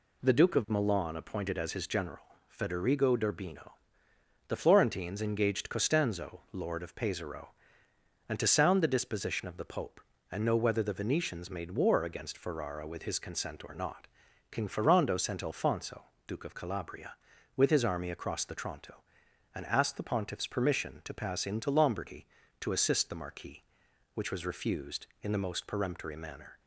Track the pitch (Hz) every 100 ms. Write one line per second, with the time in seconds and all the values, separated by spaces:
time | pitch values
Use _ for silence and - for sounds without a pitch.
0 | _ _ 127 123 175 147 101 104 104 101
1 | 82 80 - 104 95 85 82 95 - 107
2 | 87 - - - _ - 101 90 101 139
3 | 131 123 107 85 90 71 - - _ _
4 | _ _ _ _ _ 113 160 196 127 95
5 | 87 101 107 104 101 101 - 113 - 156
6 | 139 90 73 - _ 95 85 82 85 -
7 | 113 85 80 71 - _ _ _ _ _
8 | _ _ - 107 107 - 156 190 156 127
9 | - 104 98 - 90 87 85 - 85 -
10 | _ _ _ 101 113 113 113 110 104 101
11 | 104 160 - 85 87 90 85 101 202 139
12 | 85 80 78 - 90 80 73 76 78 82
13 | - - 92 85 - 76 - 82 90 -
14 | - _ _ _ _ - 104 - 113 180
15 | 131 92 - 95 85 - 156 104 - -
16 | - _ - 92 - - 90 98 82 76
17 | - - _ - _ - 135 151 113 90
18 | 87 87 104 85 - - - 76 - -
19 | _ _ _ _ _ 95 98 113 139 -
20 | - 117 104 104 - - 131 131 71 -
21 | - - 104 92 101 110 143 143 147 95
22 | - 67 - _ _ _ - 95 - 87
23 | - 85 73 - 69 69 _ _ _ _
24 | _ - 104 92 87 - 120 85 69 -
25 | - _ 104 104 95 90 - 104 95 82
26 | 82 78 78 69 - -